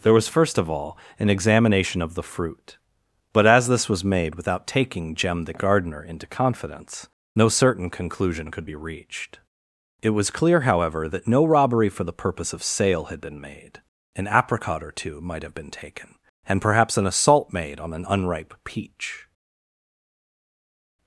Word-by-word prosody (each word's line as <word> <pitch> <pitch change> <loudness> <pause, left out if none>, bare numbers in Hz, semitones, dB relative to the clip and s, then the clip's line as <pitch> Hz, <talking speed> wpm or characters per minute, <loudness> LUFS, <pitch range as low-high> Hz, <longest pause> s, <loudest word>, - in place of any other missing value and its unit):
There 110 - +5
was 110 -1 +5
first 160 -1 +1
of 85 - 0
all 80 - -7 0.2
an 105 - +1
examination 100 -2 +3
of 85 0 -6
the 85 - -6
fruit; 85 -3 -10 0.6
but 105 -1 +5
as 120 +2 +8
this 120 -2 +2
was 100 -4 -2
made 90 -5 -1
without 90 +2 -5
taking 100 - -3
Jem 85 0 -2
the - - -10
gardener 90 -7 -1
into 80 -1 -14
confidence, 130 -1 -5 0.3
no 110 +1 +5
certain 110 -7 +2
conclusion 85 -2 -5
could 80 0 -11
be 75 - -13
reached. 80 0 -12 0.6
It 110 - +1
was 105 -1 0
clear, 170 +1 +3
however, 80 - 0
that - - -8
no 130 +7 +5
robbery 135 -9 +4
for - - -7
the - - -8
purpose - - -5
of - - -11
sale 95 -2 0
had - - -12
been 75 -1 -14
made. 70 0 -19 0.3
An - - -6
apricot - - 0
or - - -14
two 75 -2 -10
might 80 -2 -10
have 75 - -14
been - - -14
taken, - - -16 0.3
and 95 0 -1
perhaps 110 +2 +3
an 100 -4 +1
assault 145 +10 +4
made 80 -5 -7
on 80 +1 -10
an 85 +3 -10
unripe 90 -5 -3
peach. - - -10
95 Hz, 170 wpm, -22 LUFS, 80-110 Hz, 0.6 s, as